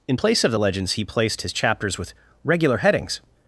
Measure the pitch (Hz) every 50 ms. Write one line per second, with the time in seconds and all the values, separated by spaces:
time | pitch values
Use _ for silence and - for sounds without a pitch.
0 | _ - 131 120 - 214 233 - - 151 113 107 104 98 90 98 95 90 - -
1 | 104 - - 120 113 107 - - - 92 - - - 117 107 - - 101 - -
2 | 92 - - _ _ _ _ _ _ 135 170 175 160 143 120 - - 202 196 123
3 | - 90 - - _ _ _ _ _